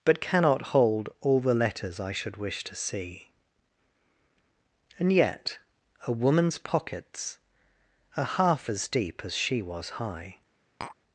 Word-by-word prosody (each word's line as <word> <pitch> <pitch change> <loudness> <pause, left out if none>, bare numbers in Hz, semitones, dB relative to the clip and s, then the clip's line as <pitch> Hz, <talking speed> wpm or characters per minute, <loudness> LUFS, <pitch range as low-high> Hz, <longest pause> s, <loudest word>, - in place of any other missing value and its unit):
But 160 - +5
cannot 160 -7 +4
hold 110 -6 +4
all 135 -2 +4
the 130 -1 +3
letters 105 -6 -1
I 95 -1 -5
should 100 +2 -5
wish 100 -3 -5
to - - -10
see. 95 -2 -6 1.7
And 180 +2 +2
yet 180 -3 +2 0.5
a - - 0
woman's 150 +8 +3
pockets - - -5 0.8
are - - +1
half 170 -10 +2
as 100 -3 -2
deep - - -2
as - - -5
she 125 -4 +1
was 85 -3 -8
high. 95 -5 -8
115 Hz, 130 wpm, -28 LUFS, 95-140 Hz, 1.7 s, But